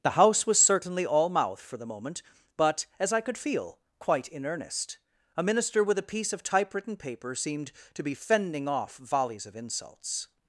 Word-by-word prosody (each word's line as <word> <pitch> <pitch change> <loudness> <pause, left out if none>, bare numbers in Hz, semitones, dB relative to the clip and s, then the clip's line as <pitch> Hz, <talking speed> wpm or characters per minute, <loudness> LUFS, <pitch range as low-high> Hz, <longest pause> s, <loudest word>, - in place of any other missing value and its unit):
The - - +3
House 215 +1 +7
was 215 -2 +4
certainly 180 -3 +7
all 155 +2 +3
mouth 180 - 0
for 125 - -12
the 120 - -12
moment, 115 +9 -9 0.3
but, 155 0 +2
as 195 +3 +1
I 225 - +3
could 235 +1 -5
feel, - - -4 0.2
quite - - 0
in - - -10
earnest. 440 +1 -5 0.4
A 165 - -1
Minister 220 +1 +3
with 205 -1 +1
a 195 - -4
piece 215 0 -2
of 205 - -7
typewritten 200 +2 -1
paper 130 - -9
seemed 150 0 -4 0.2
to 170 - -7
be 145 -1 -3
fending 175 - 0
off 145 - -3
volleys 125 -5 -2
of 105 - -18
insults. 115 0 -6
180 Hz, 190 wpm, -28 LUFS, 140-210 Hz, 0.4 s, House